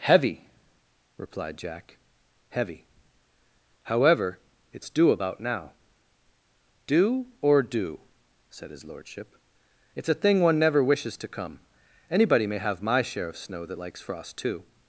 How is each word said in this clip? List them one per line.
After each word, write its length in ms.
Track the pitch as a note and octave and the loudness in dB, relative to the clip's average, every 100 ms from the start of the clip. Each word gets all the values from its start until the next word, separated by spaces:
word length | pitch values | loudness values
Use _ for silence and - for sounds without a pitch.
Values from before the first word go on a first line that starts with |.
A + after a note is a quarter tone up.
'Heavy,' 480 | - F3 B2+ E2 - _ _ _ _ _ _ | 6 6 6 -4 -16 _ _ _ _ _ _
replied 420 | - - F#2+ D#2+ D2+ | -14 -12 -8 -10 -8
Jack; 420 | F2 E2 - _ _ _ _ _ _ | -10 -12 -16 _ _ _ _ _ _
'heavy: 380 | B2 G2+ D#2 _ _ _ _ _ _ _ _ _ _ | -6 -6 -8 _ _ _ _ _ _ _ _ _ _
however, 560 | - A#2 C#3+ D3 F#2 F2+ _ _ _ | -4 2 4 4 0 -6 _ _ _
it's 160 | - - | -16 -6
due 220 | D3 E3 | 2 4
about 280 | F#2+ F#2+ - | 4 -2 -4
now.' 340 | A#2 A2 D2+ _ _ _ _ _ _ _ _ _ _ _ - | -6 -6 -8 _ _ _ _ _ _ _ _ _ _ _ 0
'Due 400 | D3+ G#3 C4 B3 _ | 2 2 0 -6 _
or 220 | D3 C#3+ | 4 4
due,' 380 | A#2+ A#2 F2 D2+ _ _ _ _ _ | 4 -2 -4 -8 _ _ _ _ _
said 220 | - D#2+ | -18 -16
his 120 | D2 | -16
lordship, 520 | D2+ D2 - - A2 _ _ _ _ _ _ | -14 -16 -14 -14 -14 _ _ _ _ _ _
'it's 160 | - - | -8 -2
a 60 | |
thing 260 | D#3 G3+ G3 | 2 4 4
one 160 | F3 D#3 | 4 4
never 260 | D#3+ D3 | 4 4
wishes 320 | C3 C#3+ A#2 - | 2 0 -2 -10
to 100 | A2 | -12
come; 320 | - F2 C#2+ _ _ _ _ _ | -10 -10 -12 _ _ _ _ _
anybody 380 | F3+ A3+ C3 G#2 | 0 4 4 2
may 100 | G#2 | -2
have 240 | G#2+ F2+ | -4 -4
my 220 | G#2 B2+ | 0 0
share 260 | A#2+ - E2+ | -2 -6 -8
of 80 | - | -10
snow 300 | - F2 E2+ | -12 -10 -10
that 100 | F2 | -10
likes 240 | F2+ - | -10 -12
frost 380 | - F2 E2 - | -10 -10 -12 -8
too.' 260 | B2 F2 - _ | -6 -6 -12 _